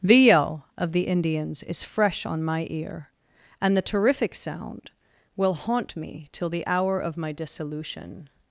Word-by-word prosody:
The 220 +6 +9
yell 155 - +7
of 175 -2 -2
the 180 - +3
Indians 160 -4 -1
is 170 - -2
fresh 205 -4 +1
on 160 0 -3
my 160 0 -2
ear, 160 -1 -8 0.5
and 195 0 +3
the 190 - +2
terrific 225 +7 +2
sound - - -6 0.5
will 190 -1 +2
haunt 230 +8 -3
me 155 -1 -10
till 175 - -3
the 170 0 -4
hour 190 +1 +1
of 170 -3 -5
my 160 -2 -4
dissolution." 150 - -8
170 Hz, 160 wpm, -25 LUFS, 155-190 Hz, 0.5 s, The